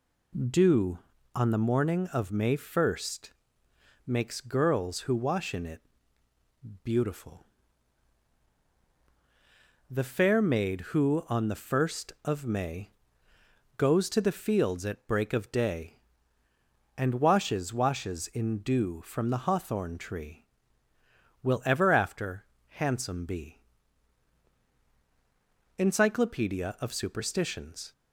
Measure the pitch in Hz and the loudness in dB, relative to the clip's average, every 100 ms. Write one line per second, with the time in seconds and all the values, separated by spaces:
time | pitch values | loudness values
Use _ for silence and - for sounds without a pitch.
0 | _ _ _ - 127 165 185 131 92 87 | _ _ _ -6 0 4 6 6 2 -4
1 | _ _ _ - 117 110 113 127 151 175 | _ _ _ 0 2 4 2 2 2 0
2 | 185 131 95 104 110 139 - 175 147 82 | -2 -4 -2 0 0 0 -2 0 2 0
3 | - - - _ _ _ _ _ _ _ | -8 -10 -16 _ _ _ _ _ _ _
4 | - 120 113 - 117 127 160 127 90 87 | -4 -2 -2 -8 -4 0 2 2 -2 -6
5 | - 120 127 180 - 90 85 80 _ _ | -2 0 0 -2 -4 -6 -6 -10 _ _
6 | _ _ _ _ _ _ 117 101 117 117 | _ _ _ _ _ _ -18 -10 0 0
7 | 110 90 - 82 _ _ _ _ _ _ | 0 -6 -18 -20 _ _ _ _ _ _
8 | _ _ _ _ _ _ _ _ _ _ | _ _ _ _ _ _ _ _ _ _
9 | _ _ _ _ _ _ _ _ _ 127 | _ _ _ _ _ _ _ _ _ -6
10 | 131 - 185 220 202 113 98 95 85 156 | -4 2 4 6 4 2 2 -2 -2 2
11 | 143 151 - 117 110 101 - 131 160 - | 2 0 0 -2 0 -4 -2 0 0 -4
12 | - - - 147 135 101 87 87 101 _ | -14 -10 -6 -4 -2 -4 -4 -8 -12 _
13 | _ _ _ _ _ _ _ - 139 170 | _ _ _ _ _ _ _ 0 4 4
14 | 185 220 202 - - 214 113 90 101 101 | 2 0 0 -2 0 2 2 0 -6 -8
15 | - 107 107 120 98 120 113 82 82 _ | -2 0 0 -2 -2 0 0 -2 -8 _
16 | _ _ _ _ _ _ _ _ _ - | _ _ _ _ _ _ _ _ _ -2
17 | 131 123 151 196 - 101 87 117 127 131 | -2 4 6 6 4 -4 -2 0 0 0
18 | 98 85 - 120 113 110 98 127 95 82 | -6 -6 -6 -2 -2 -2 0 2 0 -4
19 | - - 117 123 180 190 - 104 85 85 | -8 -4 -2 0 0 -2 -2 -4 -4 -8
20 | - 90 76 78 _ _ _ _ _ _ | -8 -8 -10 -16 _ _ _ _ _ _
21 | _ _ _ _ 131 123 131 135 190 143 | _ _ _ _ -2 0 0 2 6 4
22 | 95 - 101 95 _ _ _ - 147 127 | 4 -4 -8 -8 _ _ _ -4 -2 0
23 | - 90 85 90 73 - _ _ _ _ | -4 -6 -4 -6 -8 -20 _ _ _ _
24 | _ _ _ _ _ _ _ _ _ _ | _ _ _ _ _ _ _ _ _ _
25 | _ _ _ _ _ _ _ - 190 - | _ _ _ _ _ _ _ 0 0 4
26 | 214 214 233 - 107 95 90 - 120 - | 2 4 0 0 -2 -2 -4 -6 -8 -4
27 | 95 - - - 170 - 76 82 - _ | -6 -6 -4 -2 -2 -4 -12 -14 -18 _
28 | _ | _